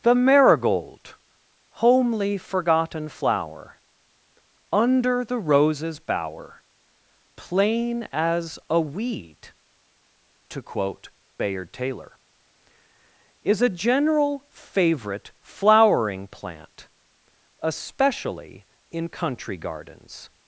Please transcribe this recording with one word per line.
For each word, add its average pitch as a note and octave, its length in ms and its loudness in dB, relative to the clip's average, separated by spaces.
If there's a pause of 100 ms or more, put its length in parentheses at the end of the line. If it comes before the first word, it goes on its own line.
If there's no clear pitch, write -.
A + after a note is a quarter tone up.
The A#3+ 120 6
marigold, E3 1040 4 (640)
"homely A#3 560 4
forgotten E3 680 0
flower, F2 760 -4 (920)
under B3 500 2
the B3 140 -4
rose's D3+ 640 2
bower, D#2+ 640 -8 (720)
plain A#3 760 -2
as E3 480 -2 (100)
a E3+ 80 2
weed," D#3 680 -6 (1000)
to C3+ 120 -10
quote - 480 -6 (260)
Bayard F#2+ 360 -4
Taylor, B2 440 -8 (1300)
is F#3+ 180 0
a B3 80 2
general C#4+ 800 0
favorite B2 920 -2
flowering D3 880 2
plant, - 580 -14 (720)
especially G2 1040 -4 (260)
in E3 180 -6
country B2 480 -6
gardens. D#2 720 -12 (180)